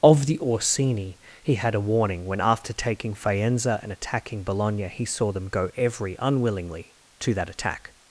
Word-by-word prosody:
Of 150 -2 +10
the 155 +2 +1
Orsini 115 -5 +1 0.2
he 145 - +3
had 115 0 0
a - - +2
warning 100 -4 +1
when, 95 +2 -2
after 115 +1 +2
taking 115 -1 -3
Faenza 110 +2 +1
and 105 - -9
attacking 110 +2 -5
Bologna, 105 +1 -1
he 120 +7 -5
saw 105 -1 0
them 95 -1 -6
go 95 -1 -1
every 120 -7 -1
unwillingly 105 -11 -1 0.2
to - - +1
that - - -2
attack. - - -5
110 Hz, 170 wpm, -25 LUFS, 100-120 Hz, 0.2 s, Of